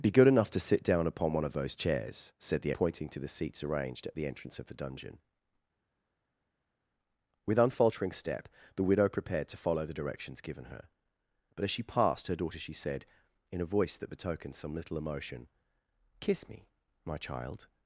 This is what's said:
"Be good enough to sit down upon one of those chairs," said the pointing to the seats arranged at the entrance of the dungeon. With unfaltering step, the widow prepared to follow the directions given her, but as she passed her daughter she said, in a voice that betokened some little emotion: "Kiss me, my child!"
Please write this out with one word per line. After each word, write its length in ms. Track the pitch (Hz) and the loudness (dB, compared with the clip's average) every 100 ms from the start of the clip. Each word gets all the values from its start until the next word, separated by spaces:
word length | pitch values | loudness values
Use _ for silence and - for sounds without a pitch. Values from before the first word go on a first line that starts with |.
"Be 100 | 110 | 8
good 160 | 123 131 | 10 10
enough 220 | 131 101 | 8 4
to 80 | 95 | 0
sit 220 | - 104 | 2 4
down 240 | - 87 | 4 4
upon 280 | 82 - 82 | 2 0 0
one 100 | 78 | 0
of 100 | 76 | -2
those 220 | 73 69 | -2 -4
chairs," 580 | - 87 69 52 - - _ | -2 0 0 -2 -8 -8 _
said 240 | - 76 | -2 -2
the 80 | 76 | 0
pointing 400 | - 85 - 76 | 0 0 0 -8
to 100 | - | -6
the 80 | 71 | -6
seats 340 | - 80 - | -4 -6 -4
arranged 440 | 73 76 67 62 - | -4 -2 -4 -8 -10
at 80 | |
the 120 | 80 71 | -6 -6
entrance 320 | 64 64 - | -6 -12 -12
of 100 | 64 | -12
the 60 | |
dungeon. 460 | 64 69 65 50 - _ _ _ _ _ _ _ _ _ _ _ _ _ _ _ _ _ _ _ _ _ _ - | -10 -10 -8 -12 -16 _ _ _ _ _ _ _ _ _ _ _ _ _ _ _ _ _ _ _ _ _ _ 2
With 100 | 107 | 6
unfaltering 540 | 123 - 113 - 95 | 4 6 4 4 -4
step, 360 | - 82 62 - - - - | -4 -4 -6 -8 -20 -10 0
the 80 | |
widow 260 | 95 98 101 | 4 6 4
prepared 380 | - - 82 73 | 2 -2 -4 -4
to 100 | - | -4
follow 300 | 87 80 78 | 0 0 -2
the 120 | 76 | -4
directions 400 | 71 - - 64 | -6 -6 -12 -10
given 260 | - 71 62 | -10 -10 -12
her, 240 | 62 - _ _ _ _ _ _ - | -14 -16 _ _ _ _ _ _ -4
but 80 | |
as 80 | 98 | -2
she 100 | - | -2
passed 460 | 113 - 101 67 - | 0 4 4 4 -2
her 80 | 87 | -2
daughter 240 | 82 76 | -2 -4
she 140 | - | -8
said, 340 | 78 76 69 - _ _ _ _ | -6 -4 -6 -8 _ _ _ _
in 100 | 90 | -6
a 160 | 85 101 | 0 2
voice 220 | 90 - | 2 -2
that 120 | - | -8
betokened 440 | - 92 80 - | -6 -6 -6 -8
some 220 | 67 78 78 | -8 -6 -6
little 220 | - 78 | -6 -4
emotion: 500 | 78 71 - 64 60 _ _ _ _ _ _ _ | -4 -6 -8 -12 -16 _ _ _ _ _ _ _
"Kiss 280 | - 190 - | -2 -2 -2
me, 200 | 110 - _ _ _ - | -14 -20 _ _ _ -8
my 120 | 76 | -6
child!" 500 | - 64 64 - - _ | -6 -6 -6 -10 -14 _